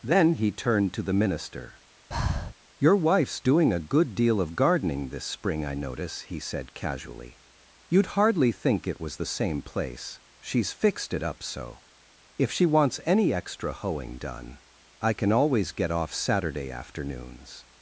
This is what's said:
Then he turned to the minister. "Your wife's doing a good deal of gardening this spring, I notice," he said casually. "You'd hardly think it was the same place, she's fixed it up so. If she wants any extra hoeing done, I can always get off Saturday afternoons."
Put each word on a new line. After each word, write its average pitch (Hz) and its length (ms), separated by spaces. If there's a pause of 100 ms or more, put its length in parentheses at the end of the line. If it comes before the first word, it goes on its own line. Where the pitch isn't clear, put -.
Then 165 300
he 107 180
turned 101 420
to 107 100
the 95 180
minister. 76 640 (960)
"Your 170 180
wife's 165 440
doing 135 340
a 80 140
good 139 260
deal 113 260
of 85 140
gardening 95 540
this 65 160
spring, 78 400
I 71 100
notice," 71 460
he - 180
said 73 340
casually. 62 680 (480)
"You'd 190 260
hardly 190 380
think 107 340
it 87 140
was 78 180
the 82 100
same 80 360
place, - 580 (180)
she's - 360
fixed - 400
it 80 100
up 80 180
so. 58 380 (580)
If 131 140
she 180 140
wants 151 400
any 185 260
extra 87 400
hoeing 69 460
done, 62 420 (400)
I 113 140
can 104 180
always 120 400
get 85 200
off 82 200
Saturday 73 600
afternoons." 64 960 (140)